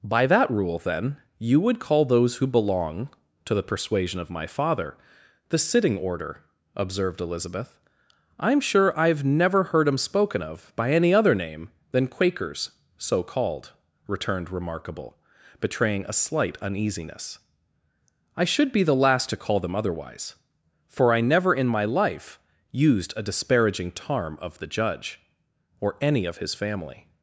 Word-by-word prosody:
"By 115 +3 +3
that - - +5
rule, 95 -7 -1
then, 135 +4 -3 0.2
you 120 +6 +4
would 240 +5 +1
call 150 -6 +3
those 120 -1 +3
who 130 - 0
belong' 100 - 0 0.4
to - - -1
the - - 0
persuasion 90 -1 -2
of 85 - -8
my - - -7
father, - - -2 0.5
the 165 - +1
sitting 165 - +3
order," 90 -3 -7 0.3
observed 95 -2 -3
Elizabeth. 85 -1 -7 0.6
"I'm 260 - +3
sure 195 - +4
I've 160 -3 +3
never 180 +7 +4
heard 160 -3 +3
'em 135 - +1
spoken 200 +10 0
of 80 +1 -12
by 115 +5 +1
any 170 +2 +5
other' 210 - +6
name 80 -3 -7 0.2
than 130 +1 +2
Quakers, 180 +8 -1 0.3
so - - -1
called," - - -5 0.3
returned 95 -2 -4
Remarkable, 85 -3 -9 0.4
betraying 105 -5 -1
a - - -8
slight - - 0
uneasiness; 100 -4 -6 1.0
"I 175 - +2
should 290 - +3
be 210 -6 +3
the 150 -6 +3
last 130 -1 +4
to - - -3
call 105 -2 0
them 90 0 -5
otherwise, 100 -6 -5 0.5
for 120 -2 +3
I 115 - +4
never 175 +10 +4
in 135 -1 0
my 110 -3 +1
life 105 - -1 0.3
used 125 - +2
a - - -4
disparaging' 105 -8 +1
tarm - - -5
of - - -11
the - - -9
Judge, - - -4 0.6
or 100 0 -2
any 140 -8 +2
of 85 -1 -6
his - - -4
family. 100 -10 -7
120 Hz, 155 wpm, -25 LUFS, 95-155 Hz, 1.0 s, other